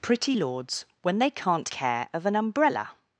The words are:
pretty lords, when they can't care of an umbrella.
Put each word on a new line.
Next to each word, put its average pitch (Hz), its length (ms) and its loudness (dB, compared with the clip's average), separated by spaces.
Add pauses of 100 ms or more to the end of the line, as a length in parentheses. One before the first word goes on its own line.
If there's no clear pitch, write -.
pretty 240 340 0
lords, 127 520 -4 (180)
when 185 160 2
they 262 100 4
can't - 420 0
care 120 420 -2
of 165 140 -4
an 202 100 2
umbrella. 220 560 0 (280)